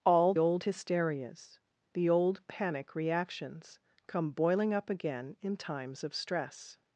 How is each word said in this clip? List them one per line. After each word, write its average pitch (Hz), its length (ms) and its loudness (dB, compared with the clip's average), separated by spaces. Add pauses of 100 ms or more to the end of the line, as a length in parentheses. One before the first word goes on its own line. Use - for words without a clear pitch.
All 175 320 6
old 170 260 4
hysterias, 165 960 -4 (360)
the 175 140 2
old 175 400 4
panic 160 460 -6
reactions, 160 880 -4 (260)
come 165 240 -2
boiling 185 440 2
up 202 160 -4
again 143 520 -6
in 196 140 -4
times 135 480 -8
of 147 100 -8
stress. - 640 -8 (180)